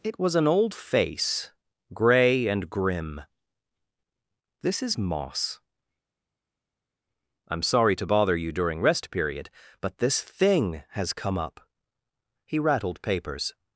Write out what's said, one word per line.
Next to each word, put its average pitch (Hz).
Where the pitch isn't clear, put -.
It 220
was 185
an 160
old 202
face, -
gray 123
and 98
grim. 85
"This -
is 254
Moss. 80
I'm 85
sorry 113
to 90
bother 95
you 82
during 82
Rest 160
Period, 73
but -
this 131
thing 123
has 95
come 95
up." 78
He 156
rattled 131
papers. 82